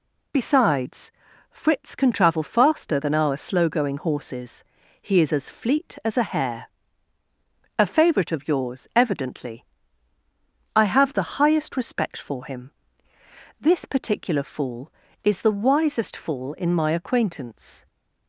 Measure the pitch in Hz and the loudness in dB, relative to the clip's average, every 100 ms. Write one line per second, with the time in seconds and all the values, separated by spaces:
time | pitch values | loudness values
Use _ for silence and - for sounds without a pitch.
0 | _ _ _ 269 - 277 208 139 127 - | _ _ _ -2 4 4 4 2 -2 -4
1 | - _ _ - _ - - - - - | -6 _ _ -20 _ -2 0 0 -2 0
2 | 269 - 175 160 151 - 285 302 - 143 | 0 4 2 2 -2 4 4 2 -2 -2
3 | 147 151 151 135 - 180 170 160 143 139 | 0 0 0 -2 -2 0 0 0 -2 -2
4 | 175 147 - 127 123 - _ _ _ _ | -2 -4 -4 -8 -10 -12 _ _ _ _
5 | - 190 156 147 - - 220 294 - - | 2 2 4 0 -2 -6 -2 -2 -4 -6
6 | 226 247 214 175 127 117 - _ _ _ | -2 -2 -2 -2 -2 -6 -14 _ _ _
7 | _ _ _ _ _ _ _ - 202 - | _ _ _ _ _ _ _ -2 2 4
8 | 339 262 165 156 - 139 123 127 - 226 | 4 2 -2 -4 -2 -2 -2 -8 -2 0
9 | 247 214 127 - 123 113 _ _ _ _ | 2 0 -4 -8 -12 -12 _ _ _ _
10 | _ _ _ _ _ _ _ 214 208 226 | _ _ _ _ _ _ _ 0 2 2
11 | 277 - - - 302 311 - - - - | 2 0 -6 2 2 2 0 -4 -4 -4
12 | - - - 131 123 127 127 _ _ _ | -6 -6 -8 -8 -6 -10 -10 _ _ _
13 | _ _ _ - - _ 302 359 - 269 | _ _ _ -20 -20 _ 0 0 0 -4
14 | - 196 - 151 139 - 135 120 139 _ | -2 -4 0 -2 -2 -6 -6 -6 -12 _
15 | _ _ 208 202 220 202 233 285 320 - | _ _ 0 2 0 2 2 2 2 0
16 | 208 - - 135 127 156 175 175 156 170 | -2 -4 -6 -6 -6 -4 0 2 0 -2
17 | - 247 214 - 120 - - - _ _ | 0 0 0 -4 -12 -10 -10 -10 _ _
18 | _ _ | _ _